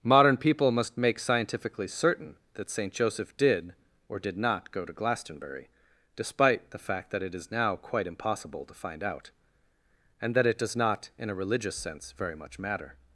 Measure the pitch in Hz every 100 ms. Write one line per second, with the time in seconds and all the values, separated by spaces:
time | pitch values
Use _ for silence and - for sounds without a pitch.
0 | 113 135 139 127 151 147 139 120 117 -
1 | 120 113 - 120 113 - - - 95 -
2 | - - 117 - _ - 101 - 98 -
3 | 117 - 98 - 139 95 87 - _ _
4 | _ 101 101 90 120 98 - 98 85 82
5 | 110 113 - 73 71 67 67 _ _ _
6 | _ - 113 - 135 110 - 104 - 95
7 | - 101 92 90 85 113 113 92 - 117
8 | 87 85 110 101 80 78 - - 92 80
9 | 101 78 - _ _ _ _ _ _ _
10 | _ _ 117 120 120 110 113 117 113 101
11 | - - 110 95 95 120 104 - 85 76
12 | - - 92 78 76 - 98 98 73 -
13 | _